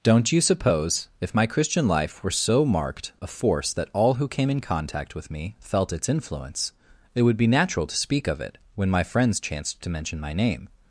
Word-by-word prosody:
Don't 115 +1 +6
you 170 - +5
suppose, 85 - +2
if 90 +3 -6
my 110 0 +5
Christian 155 +7 +1
life 75 -3 -1
were - - -2
so 125 +7 +4
marked 80 - -2
a - - -9
force - - 0
that - - -5
all 115 +6 +4
who 145 +3 -1
came 135 +1 -1
in 140 0 0
contact 80 - -5
with - - -11
me, 80 +6 -9
felt 95 -3 -1
its 85 +7 -3
influence, 75 - -3 0.4
it 120 - +1
would 120 -2 +5
be 120 - +3
natural 140 +11 +3
to - - -8
speak 140 -1 0
of - - -2
it, - - -10 0.2
when 100 -3 -1
my 90 -1 +3
friends 115 +3 +1
chanced 75 -1 -5
to 90 - -5
mention 80 0 -6
my 75 0 -7
name 105 +3 -1
110 Hz, 215 wpm, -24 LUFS, 80-130 Hz, 0.4 s, Don't